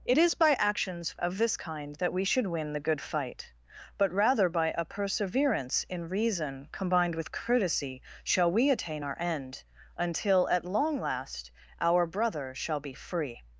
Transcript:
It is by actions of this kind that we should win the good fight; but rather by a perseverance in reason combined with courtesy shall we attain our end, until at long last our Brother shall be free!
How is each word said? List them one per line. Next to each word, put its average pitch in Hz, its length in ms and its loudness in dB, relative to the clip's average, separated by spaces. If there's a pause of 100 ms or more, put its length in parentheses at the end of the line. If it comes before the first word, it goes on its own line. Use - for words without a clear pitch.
It 247 140 2
is 330 180 6
by 311 180 4
actions 196 680 -2
of 180 200 -2
this 220 180 2
kind 147 400 -6
that 175 160 0
we 185 120 0
should 226 220 0
win 160 260 -2
the 147 60 -2
good 151 240 0
fight; - 500 -4 (460)
but 190 140 2
rather 208 360 4
by 165 300 0
a 170 60 -2
perseverance 196 1040 0
in 170 200 -6
reason 170 640 -2
combined 175 460 2
with 160 160 -4
courtesy 170 680 0 (220)
shall 175 300 4
we 254 180 4
attain 156 340 -2
our 143 160 -4
end, 143 460 -4 (320)
until 180 540 2
at 180 160 2
long 254 340 0
last 135 500 -4 (300)
our 175 260 4
Brother 165 480 -2
shall 147 280 -4
be 143 100 -8
free! 135 500 -4 (180)